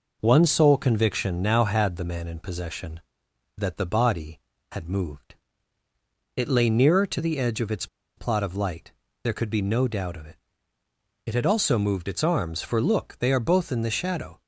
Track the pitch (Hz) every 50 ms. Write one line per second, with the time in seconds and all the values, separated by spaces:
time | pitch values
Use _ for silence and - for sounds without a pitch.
0 | _ _ _ _ - 110 123 151 175 160 - - 156 147 143 135 - 131 113 104
1 | 110 107 - - - 98 87 87 92 104 113 120 117 98 104 110 107 98 87 87
2 | 90 87 85 85 85 82 85 82 - 101 87 87 87 82 - - - 80 80 80
3 | _ _ _ _ _ _ _ _ _ _ _ - 104 92 - - 98 87 107 110
4 | 123 120 104 87 78 76 73 _ _ _ _ _ _ _ - 101 85 80 92 98
5 | 90 76 69 - _ _ - _ _ _ _ _ _ _ _ _ _ _ _ _
6 | _ _ _ _ _ _ _ - 120 - 135 123 120 117 110 117 131 147 170 190
7 | 202 190 - 175 160 165 156 135 127 120 113 - 117 98 107 101 - - _ _
8 | _ _ _ _ - - 110 107 101 92 87 98 104 92 82 82 _ - _ _
9 | _ _ _ _ _ 120 110 - 117 107 104 107 98 98 110 120 131 120 110 101
10 | 92 90 85 82 76 76 - _ _ _ _ _ _ _ _ _ _ _ _ _
11 | _ _ _ _ _ 117 101 123 120 160 214 220 - - 127 107 101 104 101 90
12 | 87 98 92 - - 170 175 123 87 82 82 - - - - 113 117 180 220 160
13 | - - - _ - 127 135 127 113 160 175 185 180 - 135 117 113 117 - -
14 | - 185 185 160 110 - - _ _